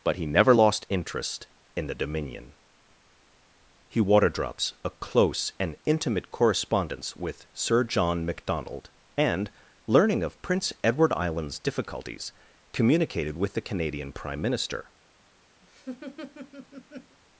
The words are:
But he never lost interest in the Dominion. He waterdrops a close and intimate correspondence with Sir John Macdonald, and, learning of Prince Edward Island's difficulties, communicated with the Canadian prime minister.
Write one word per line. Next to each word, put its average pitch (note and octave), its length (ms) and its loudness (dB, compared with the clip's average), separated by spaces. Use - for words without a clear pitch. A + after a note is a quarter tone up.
But D#2+ 120 2
he E2+ 100 -4
never G#2+ 300 6
lost A2 360 4
interest - 600 -4
in D#2+ 100 -4
the C#2 80 -6
Dominion. C#2+ 580 -6
He A#2 140 0
waterdrops F#2 720 2
a F#2 60 -4
close - 720 0
and F#2 160 -2
intimate C#3+ 460 0
correspondence F#2+ 840 0
with E2 380 -6
Sir A#2+ 300 2
John F2 420 0
Macdonald, D#2 640 -6
and, G#2 360 0
learning C#3 380 4
of - 180 -8
Prince - 320 -4
Edward C#3 300 4
Island's D#2+ 460 -2
difficulties, - 720 -6
communicated A2+ 680 2
with G2 160 -2
the A2+ 80 -2
Canadian C#2+ 500 -4
prime C#2+ 300 -8
minister. - 480 -4